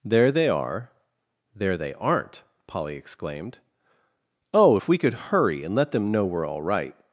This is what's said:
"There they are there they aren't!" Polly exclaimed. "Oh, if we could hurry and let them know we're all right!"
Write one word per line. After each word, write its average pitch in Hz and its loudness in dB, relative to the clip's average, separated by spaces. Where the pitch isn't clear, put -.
"There 117 4
they 156 0
are 80 -4
there 98 -2
they 73 -6
aren't!" - -4
Polly 76 -8
exclaimed. 76 -12
"Oh, 190 6
if - 0
we 175 4
could 127 2
hurry 98 0
and 90 -4
let 143 0
them 107 0
know 107 2
we're 85 -2
all 73 -8
right!" 78 -4